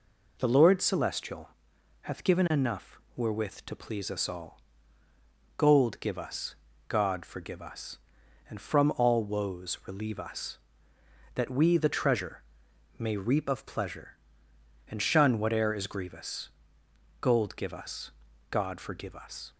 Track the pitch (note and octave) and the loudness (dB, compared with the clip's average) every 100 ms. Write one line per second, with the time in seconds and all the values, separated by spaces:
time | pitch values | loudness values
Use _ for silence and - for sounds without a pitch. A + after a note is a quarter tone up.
0 | _ _ _ _ A#2+ B2+ E3 F#3+ - F3+ | _ _ _ _ 2 8 8 6 0 0
1 | A2 - - E2 - _ _ _ _ _ | 0 -2 -8 -12 -14 _ _ _ _ _
2 | - F3 - F3 F3 D3+ B2+ G2 - - | -10 -2 2 2 4 2 2 -2 -8 -20
3 | _ - A2+ G#2+ G#2 - - G#2+ - G#2 | _ -4 -2 0 -4 -6 -12 -12 -6 -6
4 | G2 F#2 - F2+ E2 - _ _ _ _ | -4 -4 -4 -6 -10 -18 _ _ _ _
5 | _ _ _ _ _ - D3+ D3 B2 - | _ _ _ _ _ 2 6 6 6 0
6 | A2 F#2 E2 - - - - _ _ A2 | -4 -4 -8 -10 -12 -14 -20 _ _ 0
7 | G2+ F#2 - F#2+ F2+ F2+ F2 - - - | 2 0 -6 -12 -10 -10 -12 -12 -14 -16
8 | _ _ _ - - G#2+ - D3 D3 - | _ _ _ -20 -14 -14 0 4 4 4
9 | B2 A#2+ G#2 G#2 G2+ F2+ F#2 - - G2 | 4 4 0 -2 -2 -4 -8 -10 -8 -6
10 | A2 G2 E2+ - - - _ _ _ _ | -6 -6 -8 -10 -12 -14 _ _ _ _
11 | _ - - - A#2+ B2+ E3+ E3+ D3 - | _ -20 -8 -4 -2 2 4 6 2 2
12 | C#3+ A#2 F2 - - - _ _ _ - | 0 0 -2 -12 -20 -20 _ _ _ -6
13 | A2+ G#2 G2 D3 D3 C3 - - F#2+ F2 | -2 -2 2 0 0 -6 -4 -6 -4 -6
14 | - - _ _ _ - - - - A2 | -14 -20 _ _ _ -20 -20 -20 -12 -6
15 | - D#3+ C#3+ A2+ A2 A2 A2 G#2+ F#2+ G2 | 2 4 4 4 2 2 0 0 -4 -6
16 | F2+ - - - - _ _ _ _ _ | -8 -10 -12 -12 -14 _ _ _ _ _
17 | _ _ C3 A#2+ G#2 - F#2+ F2 - - | _ _ 2 2 2 -4 -6 -6 -10 -12
18 | - - - - _ A2 F#2+ F#2 - - | -14 -18 -20 -20 _ -4 -2 -6 -10 -10
19 | F#2+ F#2+ - - - | -10 -14 -16 -16 -14